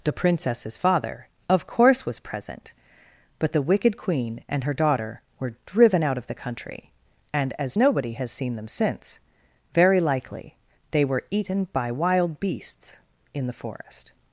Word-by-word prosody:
The 150 - 0
princess's 125 -11 0
father, 185 -3 0 0.2
of 185 -2 +3
course, 260 +2 +6
was - - -3
present, - - -10 0.6
but 155 - -1
the 155 - +3
wicked 200 - +3
queen 125 - -3
and 140 -2 -2
her 145 +2 -1
daughter 125 -7 0 0.2
were 125 -3 -6
driven 210 -4 +6
out 140 -4 0
of 125 - -7
the - - -6
country, 120 -3 -10 0.4
and 140 -3 -1
as 140 +5 -2
nobody 215 - +3
has 120 0 -3
seen 125 -1 -3
them 110 0 -9
since, - - 0 0.6
very 185 +2 +7
likely 140 -7 -2 0.4
they 150 - +4
were 135 -2 0
eaten 195 -2 -1
by 120 -3 -1
wild 175 +3 +1
beasts 180 - -5 0.3
in 140 -3 -4
the 125 - -4
forest. - - -12
145 Hz, 160 wpm, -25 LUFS, 125-185 Hz, 0.6 s, very